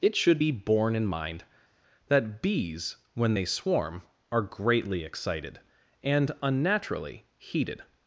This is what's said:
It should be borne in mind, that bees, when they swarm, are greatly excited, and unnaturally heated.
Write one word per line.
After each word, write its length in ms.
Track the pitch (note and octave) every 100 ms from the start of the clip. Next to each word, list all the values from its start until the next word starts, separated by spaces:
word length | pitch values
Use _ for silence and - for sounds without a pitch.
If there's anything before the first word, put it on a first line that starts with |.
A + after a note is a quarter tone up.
It 140 | F#3+
should 260 | - F3 D#3
be 140 | D#3
borne 440 | A#2 G#2 A2 A2+ A2+
in 100 | G#2+
mind, 380 | E2 D#2+ E2 - _ _ _ _ _ _
that 340 | C#3+ A2 G#2+
bees, 560 | F#3+ F#3+ F2 D#2+ - - _
when 220 | - A#2
they 120 | G#2
swarm, 580 | F2+ - F#3+ E3+ D#2+ E2+ - _ _
are 100 | A#2
greatly 640 | G2+ - G#2 A#2+ G2+ F#2
excited, 560 | D#2 - G2 E2 C#2+ - _ _ _ _
and 280 | C#3 C#3+ C#3 -
unnaturally 840 | C#3 C3 D#3+ G#3 - E2 D2+ A1+ _ _
heated. 460 | - A2+ F2 - - _